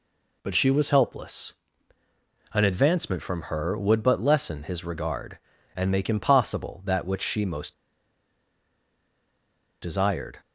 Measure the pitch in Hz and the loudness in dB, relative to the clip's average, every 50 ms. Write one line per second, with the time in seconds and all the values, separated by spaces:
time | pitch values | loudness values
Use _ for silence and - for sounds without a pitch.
0 | _ _ _ _ _ _ _ _ _ 104 92 - - 135 135 143 147 - 147 139 | _ _ _ _ _ _ _ _ _ -4 -2 2 2 4 4 4 2 4 4 4
1 | 120 - - - - - - - - - - _ _ _ _ _ _ _ _ _ | 4 4 -2 -12 -12 -10 -8 -8 -8 -10 -12 _ _ _ _ _ _ _ _ _
2 | _ _ _ _ _ _ _ _ _ _ - 107 107 101 92 92 131 151 180 175 | _ _ _ _ _ _ _ _ _ _ 0 2 2 2 4 4 2 4 4 0
3 | - - 92 80 - - 90 87 - - 82 76 78 85 101 107 101 98 110 113 | -2 -4 -4 -4 -2 -4 -6 -6 -4 -4 -4 -2 -2 -2 -2 0 2 2 2 4
4 | 107 127 123 85 107 139 151 143 - - 78 73 73 - 92 82 - 85 85 76 | 4 2 2 2 2 2 2 2 2 -4 -6 -6 -6 -6 -6 -6 -4 -6 -6 -4
5 | 78 80 71 58 57 - - - _ _ _ _ _ _ _ 92 95 95 95 95 | -2 -4 -4 -4 -8 -12 -16 -20 _ _ _ _ _ _ _ -2 0 2 2 0
6 | 92 - 113 107 - - 139 131 120 - - 87 - - - 90 95 101 92 90 | 0 0 -2 0 4 4 4 4 4 2 -4 -4 -6 -6 -10 -8 -2 -2 0 0
7 | - 87 95 95 - - - 107 104 95 80 76 73 - _ _ _ _ _ _ | 0 -2 -4 -4 -4 -4 -2 -2 -2 -2 -2 -4 -6 -8 _ _ _ _ _ _
8 | _ _ _ _ _ _ _ _ _ _ _ _ _ _ _ _ _ _ _ _ | _ _ _ _ _ _ _ _ _ _ _ _ _ _ _ _ _ _ _ _
9 | _ _ _ _ _ _ _ _ _ _ _ _ _ _ _ _ - 87 80 95 | _ _ _ _ _ _ _ _ _ _ _ _ _ _ _ _ -8 -4 0 2
10 | 95 104 92 73 60 58 - - _ _ | 2 2 2 -2 -6 -10 -12 -18 _ _